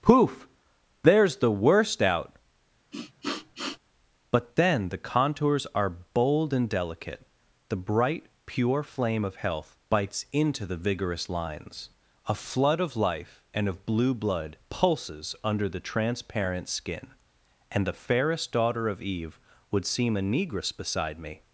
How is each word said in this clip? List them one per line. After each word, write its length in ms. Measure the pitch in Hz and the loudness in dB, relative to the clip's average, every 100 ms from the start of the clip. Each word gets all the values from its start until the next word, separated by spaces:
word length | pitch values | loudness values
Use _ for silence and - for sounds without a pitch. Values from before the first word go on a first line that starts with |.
Poof! 460 | - 254 190 - - _ _ _ _ _ | 8 8 6 0 -20 _ _ _ _ _
There's 340 | 151 208 196 - | 6 8 6 4
the 140 | 120 | 2
worst 500 | 101 113 202 214 - | 4 6 6 2 2
out. 360 | 98 85 - _ _ _ _ _ _ - - _ - - - - - - _ _ _ _ _ | 2 2 -4 _ _ _ _ _ _ -16 -16 _ -8 -8 -12 -12 -10 -10 _ _ _ _ _
But 240 | 120 - - | 0 2 2
then 320 | 180 139 92 | 4 4 0
the 100 | 90 | -6
contours 680 | - 123 139 147 147 143 - | -2 0 2 2 0 0 -2
are 300 | 101 98 87 | -2 -2 -4
bold 480 | - 123 127 151 156 | -4 0 2 2 0
and 160 | 135 117 | 0 0
delicate, 580 | 95 87 82 - - _ _ _ _ _ | -2 -4 -6 -12 -14 _ _ _ _ _
the 80 | 98 | -6
bright, 500 | 92 107 127 165 - _ | 0 0 0 -2 -10 _
pure 380 | - - 123 139 | -10 -2 0 0
flame 420 | 147 - 117 110 | -4 -2 0 0
of 120 | 101 - | -2 -4
health 420 | 98 78 - _ _ | -4 -4 -8 _ _
bites 380 | 107 98 - - | 0 0 -8 -4
into 340 | 143 156 135 95 | 0 0 -2 -6
the 100 | 90 | -4
vigorous 520 | 95 92 92 85 - | -2 -2 -4 -4 -4
lines, 600 | 87 82 76 - - - _ _ _ - | -4 -4 -10 -14 -18 -20 _ _ _ -6
a 80 | |
flood 460 | 107 - 127 139 160 | -6 -4 0 0 2
of 160 | 175 117 | -2 0
life 480 | 98 82 90 - _ | -2 -2 -10 -20 _
and 160 | 107 101 | -2 -2
of 180 | 90 - | -2 -2
blue 280 | 110 127 | 2 2
blood 420 | 120 104 90 78 76 _ | 0 -2 -2 -6 -12 _
pulses 640 | - 185 156 - 76 80 - | 0 0 0 -6 -12 -12 -6
under 240 | 107 107 101 | -2 0 -2
the 120 | 87 | -4
transparent 880 | - 113 113 123 - 110 92 90 - | -4 -2 -2 -4 -6 -4 -2 -4 -6
skin, 420 | - - 82 - _ _ _ _ _ _ | -8 -8 -10 -12 _ _ _ _ _ _
and 160 | 104 92 | -2 -2
the 60 | |
fairest 580 | - - 123 147 160 - | -4 -2 0 0 -2 -2
daughter 380 | 120 117 117 113 | 0 0 0 -2
of 140 | 95 | -2
Eve 360 | 95 90 80 - _ _ _ | -4 -4 -6 -12 _ _ _
would 140 | 101 | -2
seem 320 | - - 120 104 | 0 0 0 2
a 40 | |
Negress 540 | 98 127 190 98 - | 0 0 -2 -4 -6
beside 440 | - - 92 78 78 | -8 -6 -4 -4 -8
me! 240 | 78 78 _ | -12 -14 _